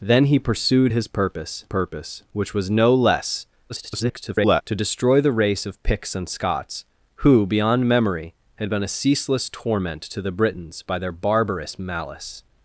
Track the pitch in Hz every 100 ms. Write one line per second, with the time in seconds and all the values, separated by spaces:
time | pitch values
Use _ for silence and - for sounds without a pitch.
0 | 98 123 143 143 - 107 - 131 131 113
1 | 107 - 95 - 78 - _ 95 90 78
2 | - - _ 107 98 104 92 107 117 131
3 | 117 78 - - - _ _ 120 - -
4 | 123 - - 104 104 85 - 101 104 -
5 | 127 135 143 113 104 101 101 - - 107
6 | - 95 90 - 95 73 - - _ _
7 | _ - 147 123 95 104 107 123 120 120
8 | 107 85 82 _ _ _ 104 104 98 -
9 | 139 143 - 131 - - 117 107 90 80
10 | - - 95 92 110 90 82 - - 92
11 | 90 85 101 110 104 90 76 - 92 85
12 | 71 - - - _ _